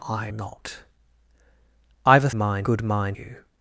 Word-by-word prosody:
"I 110 -1 -6
not." 105 -1 -12 1.3
"I've 135 +2 +8
a 140 - +1
mind 100 -2 -3
good 115 0 -1
mind 100 -2 -3
you." - - -17
105 Hz, 135 wpm, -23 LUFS, 100-115 Hz, 1.3 s, I've